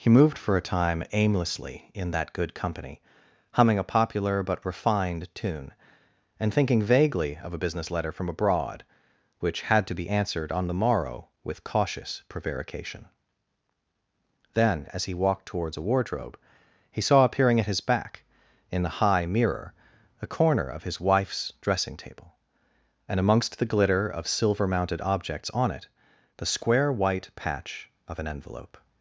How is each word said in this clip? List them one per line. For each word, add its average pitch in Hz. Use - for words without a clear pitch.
He -
moved 143
for 98
a 90
time 85
aimlessly 101
in 92
that 82
good 85
company, 82
humming 113
a 95
popular 101
but 92
refined 90
tune, 78
and 110
thinking 127
vaguely 104
of 87
a 85
business 82
letter 80
from 90
abroad, 85
which 85
had 107
to -
be 87
answered 92
on 90
the 87
morrow 90
with -
cautious -
prevarication. -
Then, 101
as -
he 92
walked 92
towards 82
a 80
wardrobe, 85
he -
saw 139
appearing 123
at 107
his 101
back, -
in 90
the 85
high 95
mirror, 98
a -
corner 135
of 67
his -
wifes 95
dressing 90
table, -
and 101
amongst 104
the 123
glitter 101
of 82
silver 104
mounted 90
objects 90
on 120
it, 67
the -
square 135
white 95
patch -
of 85
an 78
envelope. 67